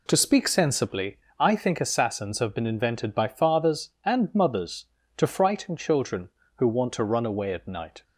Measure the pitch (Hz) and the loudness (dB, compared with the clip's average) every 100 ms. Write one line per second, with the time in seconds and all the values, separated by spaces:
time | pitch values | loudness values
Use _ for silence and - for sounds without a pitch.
0 | - 156 - 277 - - 156 - 117 101 | 0 0 4 2 2 0 0 0 -2 -2
1 | 95 - _ _ 160 214 190 165 131 - | -6 -10 _ _ 0 2 0 0 -2 0
2 | 120 - 101 104 113 110 113 110 117 117 | 0 -2 -6 -4 -4 -2 -2 0 -2 -2
3 | 110 110 110 - 160 160 160 151 - _ | -4 -2 -2 2 2 4 2 0 -8 _
4 | 196 254 196 208 170 107 85 - - _ | -2 0 0 2 2 2 -4 -10 -16 _
5 | _ - 147 - 190 208 - 165 - 151 | _ -2 -2 2 2 2 -6 -6 0 0
6 | 120 98 90 _ _ - 123 117 123 - | 0 -6 -8 _ _ 0 2 2 -2 -2
7 | 107 117 117 101 98 90 - 90 80 - | 0 0 0 -2 -2 -4 -6 -8 -10 -14
8 | _ | _